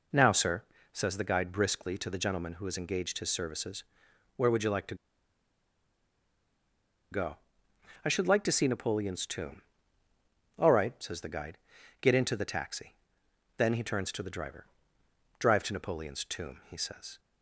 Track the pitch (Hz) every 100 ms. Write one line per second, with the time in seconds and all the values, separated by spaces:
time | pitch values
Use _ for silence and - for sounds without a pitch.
0 | _ 143 127 98 90 85 - _ _ -
1 | 101 95 92 92 90 92 101 - 90 95
2 | - 90 104 92 85 82 98 92 87 92
3 | 87 - 110 - 82 78 98 98 - _
4 | _ _ _ - 123 117 107 98 - 95
5 | _ _ _ _ _ _ _ _ _ _
6 | _ _ _ _ _ _ _ _ _ _
7 | _ 101 85 - _ _ _ _ - -
8 | 151 - 180 202 - - 139 120 120 107
9 | 101 90 - - 76 69 _ _ _ _
10 | _ _ _ _ _ - 160 117 104 -
11 | - 85 82 80 76 - _ - - _
12 | 127 127 123 107 98 87 69 - - _
13 | _ _ _ _ _ - 113 117 110 104
14 | 95 - 95 87 71 67 - _ _ _
15 | _ _ _ _ 123 104 - 95 - 80
16 | 78 67 - - 76 64 - - - -
17 | - - _ _